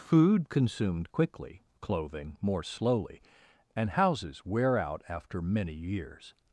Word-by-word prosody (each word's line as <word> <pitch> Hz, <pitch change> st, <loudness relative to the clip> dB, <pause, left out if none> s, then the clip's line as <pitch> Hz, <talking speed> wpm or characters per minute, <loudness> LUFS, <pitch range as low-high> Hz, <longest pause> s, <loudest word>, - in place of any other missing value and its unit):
Food 170 Hz, +1 st, +6 dB
consumed 100 Hz, -10 st, 0 dB
quickly, 165 Hz, +1 st, -2 dB, 0.2 s
clothing 75 Hz, -1 st, -5 dB
more 100 Hz, -4 st, 0 dB
slowly, 115 Hz, -1 st, -1 dB, 0.5 s
and 110 Hz, -1 st, 0 dB
houses 160 Hz, -, +2 dB
wear 120 Hz, +5 st, +3 dB
out 100 Hz, -, -4 dB
after 85 Hz, -, -7 dB
many 95 Hz, -2 st, -1 dB
years. 85 Hz, +4 st, -8 dB
105 Hz, 120 wpm, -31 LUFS, 85-130 Hz, 0.5 s, Food